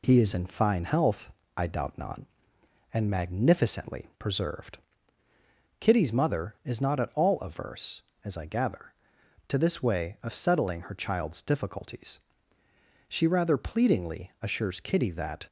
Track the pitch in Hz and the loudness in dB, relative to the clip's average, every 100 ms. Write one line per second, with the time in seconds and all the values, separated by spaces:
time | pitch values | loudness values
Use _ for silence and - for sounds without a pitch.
0 | - 127 107 92 90 - 107 92 87 160 | 6 6 6 2 -4 0 2 2 0 2
1 | 143 101 - - _ - 87 87 69 - | 2 0 -10 -20 _ -6 -4 -2 -6 -6
2 | 76 - - _ _ _ _ _ _ 113 | -10 -10 -14 _ _ _ _ _ _ -2
3 | 107 95 87 90 131 175 123 - - - | 0 0 -2 2 4 4 4 0 -4 -12
4 | - _ 107 98 85 - - - _ _ | -12 _ -4 -2 -4 -6 -14 -20 _ _
5 | _ _ _ _ _ _ _ _ - 233 | _ _ _ _ _ _ _ _ 4 4
6 | 135 117 151 87 95 - 143 117 135 143 | 4 2 0 -2 -4 -10 -8 -2 0 0
7 | 117 - 180 190 87 80 - 60 - - | -2 0 0 0 -4 -10 -10 -10 -10 -12
8 | _ _ 104 87 78 110 127 - - _ | _ _ -8 -8 -6 -2 -2 -2 -6 _
9 | _ _ _ _ _ 135 165 - 123 92 | _ _ _ _ _ 2 2 2 2 2
10 | 85 - 117 - - 175 98 85 - 95 | -2 -6 -6 -2 0 2 0 -4 -8 -8
11 | - 92 76 - - 143 98 - - - | -4 -2 -2 -6 -2 -2 -2 -8 -12 -12
12 | - - _ _ _ _ _ _ _ _ | -10 -12 _ _ _ _ _ _ _ _
13 | _ - 165 180 170 147 - 226 240 123 | _ 0 2 2 2 0 0 2 4 4
14 | 85 78 87 _ - - 104 - - 190 | 0 -8 -10 _ -6 -2 -2 -4 -2 0
15 | 113 85 78 76 - | 0 -2 -6 -6 -12